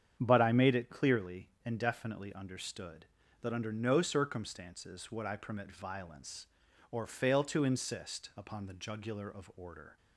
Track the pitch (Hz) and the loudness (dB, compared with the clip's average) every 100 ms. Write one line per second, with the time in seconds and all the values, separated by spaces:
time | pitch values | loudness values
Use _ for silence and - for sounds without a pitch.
0 | _ _ 120 123 117 120 135 123 117 - | _ _ 6 8 8 8 6 6 -2 0
1 | 143 120 90 92 - _ 120 110 117 117 | 4 4 0 -10 -14 _ -6 0 0 -2
2 | 113 104 98 95 98 92 - - 90 80 | -8 -8 -10 -10 -12 -10 -10 -8 -12 -12
3 | - _ _ _ 120 117 110 110 123 143 | -20 _ _ _ -4 -2 -2 0 4 4
4 | 175 143 143 120 101 - 87 87 - 90 | 6 2 2 -2 -6 -10 -12 -14 -12 -12
5 | - 113 107 101 - 104 98 92 95 98 | -8 -6 -4 -6 -6 -8 -8 -10 -8 -8
6 | 87 73 - - - _ _ _ _ 120 | -10 -14 -14 -14 -16 _ _ _ _ -6
7 | 110 - 127 135 147 160 135 127 - 101 | -6 0 4 4 4 2 4 2 -2 -6
8 | 80 - - - - 107 98 90 113 107 | -6 -10 -10 -14 -10 -8 -8 -10 -8 -8
9 | 110 104 101 101 92 - 87 80 73 - | -6 -6 -8 -10 -16 -12 -12 -12 -16 -20
10 | _ | _